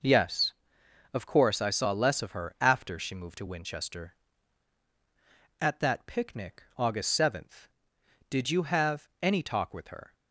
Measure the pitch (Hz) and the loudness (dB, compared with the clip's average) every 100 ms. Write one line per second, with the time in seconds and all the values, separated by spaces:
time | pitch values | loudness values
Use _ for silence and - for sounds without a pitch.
0 | 135 127 90 - - _ _ _ _ - | 6 6 4 0 -2 _ _ _ _ -20
1 | - 123 - 156 120 - 104 - 107 101 | -6 -6 2 4 4 4 -2 0 -2 2
2 | 127 - 107 95 85 - 127 131 - 85 | 2 0 -6 -6 -8 2 4 4 -2 -8
3 | - 92 87 - 95 87 87 82 - 87 | -8 -8 -10 -10 -10 -8 -8 -8 -8 -10
4 | 85 _ _ _ _ _ _ _ _ _ | -14 _ _ _ _ _ _ _ _ _
5 | _ _ _ _ _ _ 156 - 139 120 | _ _ _ _ _ _ -4 0 -2 -2
6 | - - 240 113 95 - - - 120 107 | -4 -6 -6 -8 -10 -14 -20 -2 -2 0
7 | - - 156 92 - - - _ _ _ | -2 2 2 0 -14 -20 -20 _ _ _
8 | _ _ _ 135 123 175 147 170 151 151 | _ _ _ -2 0 0 2 2 2 -2
9 | - _ 180 196 - 107 87 87 - 50 | -10 _ 0 0 0 -2 -2 -8 -12 -16
10 | - _ _ | -16 _ _